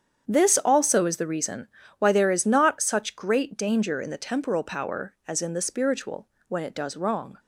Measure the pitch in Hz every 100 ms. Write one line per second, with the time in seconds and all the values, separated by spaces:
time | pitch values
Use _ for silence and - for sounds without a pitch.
0 | _ _ - 247 381 - 240 285 285 208
1 | 175 165 160 160 - 113 - _ - _
2 | 208 202 196 185 208 262 311 - - 214
3 | 214 - 185 233 277 - 202 226 202 139
4 | 151 151 - 262 277 175 - 156 - -
5 | - _ - 160 170 170 - - 269 262
6 | - - - _ _ 180 156 - 143 151
7 | 190 202 127 -